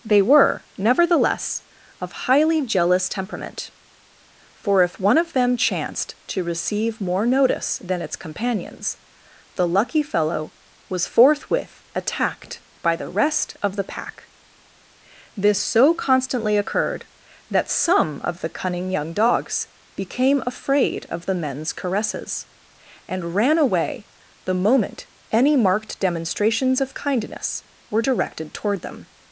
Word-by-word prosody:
They 210 -3 +5
were, 275 +8 +5
nevertheless, 325 - +2 0.4
of - - -8
highly 305 +3 +3
jealous 185 -4 +2
temperament, 190 -1 -7 0.8
for 200 -3 +2
if 180 - -4
one 205 +8 +4
of 335 0 0
them 250 -1 +2
chanced - - -1
to 185 - -3
receive 210 +7 -1
more 190 +4 0
notice 260 +1 +2
than 180 -1 -3
its - - -3
companions, 220 +9 -3 0.6
the 180 -2 +1
lucky 215 - +1
fellow 160 - -2 0.3
was 180 -2 -1
forthwith 290 +5 +3
attacked - - -3 0.2
by 170 0 +2
the - - -8
rest 300 +1 +1
of 200 -1 -1
the 200 - -1
pack. - - -10 1.1
This 205 -1 +3
so 250 +9 +6
constantly 260 -8 +1
occurred 205 - -1 0.5
that - - +1
some 155 - +3
of 175 +1 -5
the 160 - -3
cunning 180 +1 -4
young 165 -2 -3
dogs 225 +6 +1 0.3
became 255 +8 0
afraid 275 +2 -1
of 170 +1 -6
the 190 - -1
men's 155 -2 -3
caresses 205 +4 -2 0.6
and 175 -2 -5
ran 260 +10 +3
away 245 - 0 0.4
the 185 - -1
moment 210 +5 +1 0.2
any 275 +7 +4
marked 215 -1 +1
demonstrations 210 +9 +1
of 270 -1 -2
kindness 270 -6 -3 0.2
were 220 +2 +1
directed 225 - -2
toward 200 -3 -3
them. - - -11
210 Hz, 130 wpm, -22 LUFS, 180-260 Hz, 1.1 s, so